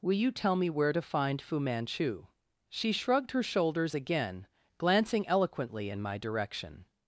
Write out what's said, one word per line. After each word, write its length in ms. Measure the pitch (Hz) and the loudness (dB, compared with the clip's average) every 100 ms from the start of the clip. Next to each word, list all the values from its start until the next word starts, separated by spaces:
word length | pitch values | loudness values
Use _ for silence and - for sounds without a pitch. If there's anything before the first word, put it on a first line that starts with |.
"Will 140 | 180 196 | 2 2
you 140 | 247 | 2
tell 240 | 247 202 | 2 2
me 120 | 185 180 | 2 2
where 260 | 147 147 | 2 2
to 80 | 165 | 2
find 380 | - 151 139 139 | 0 0 0 -2
Fu 200 | - 151 | -2 -2
Manchu?" 640 | 139 117 117 - 151 92 - _ _ _ _ | 0 0 -4 -2 -2 -2 -10 _ _ _ _
She 220 | - 226 | -4 -2
shrugged 420 | 196 - 262 262 | 0 2 0 2
her 100 | 254 | -2
shoulders 520 | 226 196 165 160 165 | 0 2 2 2 -2
again, 540 | 147 131 165 107 92 101 _ _ _ | -2 -2 -2 -2 -6 -14 _ _ _
glancing 500 | 175 196 220 220 202 | 4 4 4 -2 2
eloquently 640 | 190 180 - 120 110 101 | 2 2 -2 -6 -4 -4
in 100 | 101 | -4
my 160 | 101 101 | -4 -4
direction. 680 | 113 110 101 - 82 90 90 _ | -4 -2 -4 -6 -12 -16 -20 _